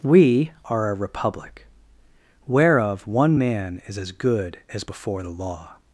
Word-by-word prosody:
We 150 -2 +7
are 110 -2 -2
a - - -1
republic 100 -9 -6 0.8
whereof 125 - +4
one 140 +9 +3
man 105 -10 -1
is 100 - -10
as 95 -2 -8
good 100 -3 -2
as - - -7
before 95 -2 -8
the 90 - -10
law. 90 -1 -11
105 Hz, 140 wpm, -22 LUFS, 95-130 Hz, 0.8 s, We